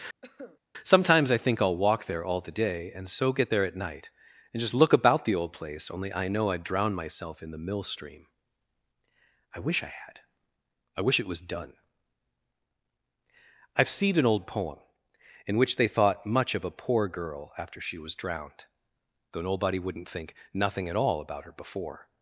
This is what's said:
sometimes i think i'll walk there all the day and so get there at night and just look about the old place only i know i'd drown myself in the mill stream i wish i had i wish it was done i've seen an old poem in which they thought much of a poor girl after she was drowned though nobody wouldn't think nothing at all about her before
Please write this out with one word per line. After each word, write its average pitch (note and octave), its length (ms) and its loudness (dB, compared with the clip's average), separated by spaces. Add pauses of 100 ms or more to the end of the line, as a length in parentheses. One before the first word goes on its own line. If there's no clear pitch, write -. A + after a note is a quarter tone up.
(840)
sometimes E3 480 6
i A#2+ 60 4
think A#2 240 2
i'll F#2 140 4
walk G2+ 300 2
there E2+ 180 -4
all F2+ 180 0
the F2+ 100 -14
day F2+ 420 -2
and F#2 160 -8
so C3 240 0
get C3 180 0
there G2+ 160 2
at F2+ 100 -6
night E2+ 360 -8 (420)
and A#2 80 -4
just A#2+ 140 -2
look D3+ 180 8
about B2+ 320 6
the G#2+ 100 2
old E2+ 180 -2
place D#2 360 -8
only F#2+ 240 -6
i F#2 160 -2
know G#2 220 2
i'd F2 120 -2
drown G2+ 300 0
myself E2 480 -6
in D#2+ 100 -10
the D#2+ 60 -8
mill F#2+ 260 -4
stream D#2 440 -10 (1300)
i - 60 -10
wish C3 240 -2
i D#2 100 -14 (140)
had - 140 -20 (760)
i - 40 -4
wish A#2 180 2
it G#2 80 -4
was E2+ 140 -4
done E2+ 320 -8 (2000)
i've C3 140 4
seen G3 300 2
an C3+ 60 6
old G#2+ 220 4
poem E2 320 -4 (680)
in G#2 100 0
which B2+ 200 4
they A#2+ 100 4
thought G2+ 380 4
much B2 300 0
of F2+ 80 -2
a F2+ 80 -4
poor A2+ 360 0
girl D#2 500 -8
after - 240 -12
she - 180 -8
was D#2 160 -10
drowned D#2+ 500 -8 (680)
though E2 80 -6
nobody F#2 380 0
wouldn't F2 300 -6
think D#2+ 260 -10 (180)
nothing G2 360 -2
at E2+ 60 -6
all A2 260 0
about D2 240 -10
her E2 80 -16
before - 560 -10 (140)